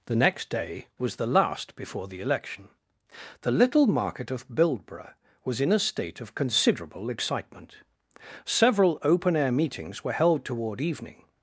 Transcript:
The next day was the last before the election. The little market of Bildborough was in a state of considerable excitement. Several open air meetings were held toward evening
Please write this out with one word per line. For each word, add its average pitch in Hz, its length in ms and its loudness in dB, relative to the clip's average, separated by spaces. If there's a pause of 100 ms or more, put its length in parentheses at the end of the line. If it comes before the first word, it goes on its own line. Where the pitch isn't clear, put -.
The 120 100 -2
next 135 340 2
day 87 380 -6 (100)
was 123 200 -4
the 113 120 -4
last 135 480 0
before 98 320 -8
the 92 140 -10
election. - 480 -4 (720)
The 123 100 0
little 254 360 4
market 120 440 -2
of 127 160 -6
Bildborough 135 680 -2 (300)
was 123 180 -4
in 156 120 2
a 214 60 2
state - 420 -6
of 113 140 -12
considerable 107 760 0
excitement. 110 680 -6 (680)
Several 196 580 4
open 170 320 4
air 143 160 2
meetings 120 540 -2
were 123 120 -4
held 160 280 2
toward 113 360 -4
evening - 440 -6 (180)